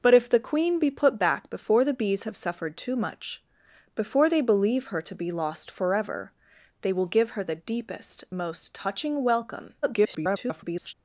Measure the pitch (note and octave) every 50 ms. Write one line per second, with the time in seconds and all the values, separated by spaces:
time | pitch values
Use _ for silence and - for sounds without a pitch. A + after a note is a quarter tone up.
0 | - B3 B3 B3 A#3 - - A3+ A3+ - - D4+ E4 F4 F4 E4 D#4 C#4+ C#4 -
1 | - C#4 - G#3+ F3+ E3 C#3+ - _ _ - F3+ - - G#3 A#3 C4 D4 C4 -
2 | A3 G3+ G3 G3 - A3 G3+ - - F3+ F3 - - D#3+ D#3+ - - B3 C4 B3
3 | G3+ - - _ - - - - _ _ _ _ _ _ _ - _ _ _ -
4 | G#3+ - - C4+ D4+ D#4+ E4 D#4+ C4 A#3 G#3 G3 G3 G#3+ B3 C4 B3+ - G3 D#3+
5 | D#3+ - F3 - E3+ E3+ E3+ E3+ D#3+ D3+ D#3 - - - - - F#3+ F3+ F#3+ G#3+
6 | G#3 - C#2+ - F#2+ G3 _ _ _ _ _ _ _ _ _ _ - F#3+ F#3+ F3+
7 | F#3 F3 - A3 A3+ A3 - G#3+ F#3+ F3 D#3+ D#3+ _ - A3+ A#3+ A3+ - - -
8 | - - - - - _ F#3 F3+ F3+ E3+ E3 - - - - - - G3 G3+ -
9 | - D4+ D4 C#4+ B3+ B3 A#3 A#3 A3+ A3+ - - - - - _ - - A3+ -
10 | G#3 - - - D#3 F3+ G3+ - - B3 - - - - E3+ F3 - - - _